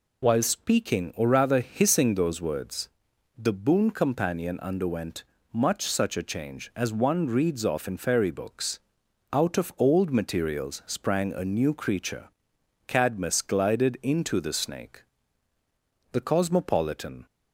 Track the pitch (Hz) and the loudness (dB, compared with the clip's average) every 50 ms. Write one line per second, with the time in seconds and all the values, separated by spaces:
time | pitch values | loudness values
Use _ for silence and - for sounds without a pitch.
0 | _ _ _ _ - 120 117 117 113 - - _ _ - 226 226 - - 123 95 | _ _ _ _ 2 4 4 4 2 0 -4 _ _ 2 2 2 2 0 -2 -2
1 | 90 82 - - 113 120 131 135 135 131 139 131 120 - - - 202 202 - - | -2 -4 -2 0 2 4 6 4 6 4 2 0 0 -2 0 2 2 4 4 4
2 | 139 117 104 92 87 85 85 82 87 80 76 69 62 - - - - _ _ _ | 4 2 4 2 2 0 0 -2 -4 -4 -4 -4 -6 -8 -10 -10 -10 _ _ _
3 | _ _ _ _ _ _ _ - 113 113 101 95 98 131 170 196 214 226 214 - | _ _ _ _ _ _ _ -2 -2 -2 -2 0 0 2 2 4 2 0 0 0
4 | 175 139 120 - 104 90 87 85 82 87 90 - - 92 95 92 92 87 85 82 | -2 -2 0 -2 -2 -2 -2 -2 -4 -6 -6 -6 -6 -6 -4 -2 -2 -4 -4 -4
5 | 82 82 - - - _ _ _ _ _ - 113 127 165 202 - - - - - | -8 -8 -12 -14 -18 _ _ _ _ _ -2 0 2 2 0 -2 -4 -4 0 0
6 | 110 98 - 95 85 - - 90 76 69 67 65 - - _ - 120 117 110 107 | 0 0 -2 -6 -6 -6 -8 -8 -8 -10 -12 -14 -16 -14 _ -4 -4 -2 0 0
7 | 120 135 160 180 170 127 113 127 156 170 151 120 107 95 78 76 - 98 92 90 | 0 0 0 0 -2 0 2 2 0 0 -2 0 -2 0 -2 -2 -4 -8 -8 -4
8 | - 127 123 120 104 87 71 65 62 - _ - - - - - _ _ _ _ | -2 0 2 2 2 0 -2 -6 -14 -14 _ -8 -8 -8 -8 -10 _ _ _ _
9 | _ _ _ _ _ _ - 139 160 170 - 202 175 - - - 127 135 151 185 | _ _ _ _ _ _ 0 0 0 2 0 -2 -4 -4 -2 2 4 6 6 4
10 | 196 156 135 110 92 - - 90 82 78 76 73 67 69 - - _ - - - | 4 4 0 0 0 0 -2 -2 -2 -2 -2 -4 -6 -6 -10 -14 _ -10 -12 -4
11 | - - 98 98 98 98 - - 95 95 98 113 127 147 151 - - - 104 90 | -2 0 0 0 0 -2 -4 -4 -4 -2 0 2 0 0 0 -2 -2 -2 -2 -2
12 | - - - 64 - - _ _ _ _ _ _ _ _ _ _ _ - - 127 | -4 -6 -10 -10 -14 -20 _ _ _ _ _ _ _ _ _ _ _ 0 2 2
13 | 123 123 113 98 90 82 - - - - 107 98 95 101 113 117 127 131 120 - | 2 2 0 -2 -4 -2 -2 -2 -2 0 2 2 4 4 2 2 2 0 0 -2
14 | - 127 147 170 160 - - 95 76 78 71 - - - 71 64 60 - - - | -2 -2 -2 0 -2 0 -2 -2 -2 -2 -4 -4 -6 -6 -8 -12 -14 -16 -20 -20
15 | _ _ _ _ _ _ _ _ _ _ _ _ _ _ _ _ _ _ _ _ | _ _ _ _ _ _ _ _ _ _ _ _ _ _ _ _ _ _ _ _
16 | _ _ - 127 - - 151 170 185 165 175 180 - - - 85 80 76 76 - | _ _ -6 -4 0 2 2 2 2 4 2 0 2 2 2 2 2 0 -4 -6
17 | - 71 65 64 62 _ _ _ _ _ | -10 -12 -12 -14 -18 _ _ _ _ _